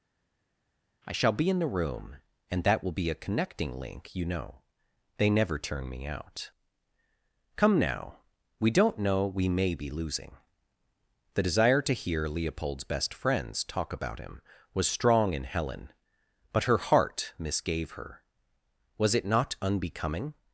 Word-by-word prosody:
I -, -, -6 dB
shall 110 Hz, -, +4 dB
be 155 Hz, -, +1 dB
in 185 Hz, -1 st, +2 dB
the 165 Hz, -, +1 dB
room, 90 Hz, -, -4 dB, 0.3 s
and 90 Hz, -1 st, -2 dB
that 100 Hz, +4 st, +4 dB
will 95 Hz, -2 st, -3 dB
be 85 Hz, -1 st, -2 dB
a 80 Hz, -, -1 dB
connecting 60 Hz, -, -3 dB
link, 65 Hz, -1 st, -12 dB
you 90 Hz, -, -2 dB
know: 85 Hz, 0 st, -6 dB, 0.6 s
they 105 Hz, -, +4 dB
never 105 Hz, -8 st, +2 dB
turn 70 Hz, -3 st, -6 dB
me 65 Hz, +2 st, -9 dB
out. 75 Hz, -2 st, -8 dB, 1.1 s
Come 210 Hz, -2 st, +6 dB
now. -, -, -1 dB, 0.4 s
We 110 Hz, +1 st, +5 dB
don't 215 Hz, -, +5 dB
know 100 Hz, -1 st, +2 dB
we 95 Hz, -1 st, 0 dB
may 90 Hz, -1 st, +1 dB
be 70 Hz, -2 st, -8 dB
losing." 80 Hz, -1 st, -5 dB, 1.0 s
The 100 Hz, -, +2 dB
desire 110 Hz, -, +5 dB
to 135 Hz, -1 st, +1 dB
hear 80 Hz, -8 st, -2 dB
Leopold's 75 Hz, -3 st, -4 dB
best -, -, -2 dB
friends -, -, 0 dB
talk -, -, -5 dB
about -, -, -6 dB
him -, -, -14 dB, 0.3 s
was -, -, +3 dB
strong 115 Hz, -5 st, +4 dB
in 70 Hz, -4 st, -4 dB
Helen, 65 Hz, -, -5 dB, 0.6 s
but -, -, +2 dB
her -, -, +5 dB
heart -, -, +2 dB
misgave 80 Hz, 0 st, -2 dB
her: -, -, -13 dB, 0.8 s
was 110 Hz, +1 st, +4 dB
it 120 Hz, -, +2 dB
not 115 Hz, +7 st, +2 dB
unbecoming? 95 Hz, -, -3 dB
90 Hz, 150 wpm, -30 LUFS, 80-110 Hz, 1.1 s, Come